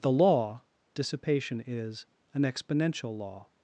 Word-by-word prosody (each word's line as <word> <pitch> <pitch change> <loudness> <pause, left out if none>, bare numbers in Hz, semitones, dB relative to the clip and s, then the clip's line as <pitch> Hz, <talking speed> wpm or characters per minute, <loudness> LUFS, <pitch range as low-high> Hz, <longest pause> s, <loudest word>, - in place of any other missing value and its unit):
The 135 - +4
law 130 - +5 0.3
dissipation 140 -4 -1
is 110 -3 -7 0.3
an 140 -1 +1
exponential 145 -3 0
law. 100 -1 -11
130 Hz, 115 wpm, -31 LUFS, 110-150 Hz, 0.3 s, law